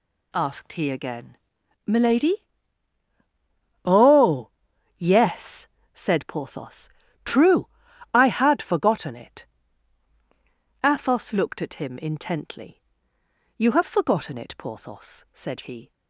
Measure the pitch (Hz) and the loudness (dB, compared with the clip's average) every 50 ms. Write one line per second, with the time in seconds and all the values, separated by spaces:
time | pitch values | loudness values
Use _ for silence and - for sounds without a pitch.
0 | _ _ _ _ _ _ - 185 160 139 139 - - _ - 175 156 139 135 127 | _ _ _ _ _ _ -4 -4 -4 -2 -4 -8 -12 _ -6 -4 -4 -4 -4 -4
1 | - 127 120 120 131 131 123 _ _ _ _ _ _ _ _ _ _ - 214 233 | -6 -8 -10 -10 -14 -18 -20 _ _ _ _ _ _ _ _ _ _ -2 0 2
2 | 240 233 233 233 285 311 392 - _ _ _ _ _ _ _ _ _ _ _ _ | 4 2 2 2 2 0 0 -2 _ _ _ _ _ _ _ _ _ _ _ _
3 | _ _ _ _ _ _ _ _ _ _ _ _ _ _ _ _ _ 180 180 202 | _ _ _ _ _ _ _ _ _ _ _ _ _ _ _ _ _ 2 4 6
4 | 233 277 302 294 254 185 151 127 - _ _ _ _ _ _ _ _ _ _ _ | 8 8 8 6 6 4 2 -2 -6 _ _ _ _ _ _ _ _ _ _ _
5 | 175 170 185 220 240 180 - - - - - - - _ _ _ _ _ _ - | 0 4 4 4 4 2 0 -6 -8 -6 -6 -8 -10 _ _ _ _ _ _ -6
6 | - - 175 151 - - - 156 135 - - - 120 - - - - - _ _ | -2 0 0 -2 -2 -6 -8 -8 -8 -8 -12 -16 -14 -14 -14 -16 -16 -16 _ _
7 | _ _ _ _ _ - - 262 311 370 359 - - _ _ _ _ _ _ _ | _ _ _ _ _ 0 2 4 6 6 4 2 0 _ _ _ _ _ _ _
8 | - _ - 233 262 254 170 - 254 294 285 - - - 180 151 - 208 226 - | -14 _ 4 4 4 4 2 2 2 2 2 0 -2 -4 -4 2 2 0 0 0
9 | - 151 117 120 123 _ _ - - _ _ _ _ _ _ _ _ _ _ _ | -6 -12 -12 -12 -18 _ _ -20 -20 _ _ _ _ _ _ _ _ _ _ _
10 | _ _ _ _ _ _ _ _ _ _ _ _ _ _ _ _ - 185 196 - | _ _ _ _ _ _ _ _ _ _ _ _ _ _ _ _ 0 0 0 0
11 | - 262 254 233 - - - 196 175 - - - 180 - - - 156 127 123 127 | 0 -2 -2 -2 -2 -4 -2 -2 -2 -2 -4 -10 -10 -10 -8 -10 -10 -10 -8 -8
12 | - 156 156 143 - - 180 151 - _ - - 110 - _ _ _ _ _ _ | -6 -6 -6 -6 -6 -6 -6 -6 -6 _ -16 -16 -16 -18 _ _ _ _ _ _
13 | _ _ _ _ _ _ _ _ _ _ _ _ 220 240 214 320 349 - - 427 | _ _ _ _ _ _ _ _ _ _ _ _ 0 2 2 2 -2 0 -2 -2
14 | - - 208 151 - - 139 120 113 - - - - 127 110 - - - 104 - | 0 0 -2 -2 -2 -8 -10 -12 -12 -14 -14 -12 -10 -12 -12 -10 -14 -18 -18 -18
15 | - - - - - _ _ - - 170 127 - - - 123 117 123 _ _ _ | -18 -18 -18 -18 -18 _ _ -10 -8 -8 -8 -8 -12 -14 -16 -16 -18 _ _ _
16 | _ | _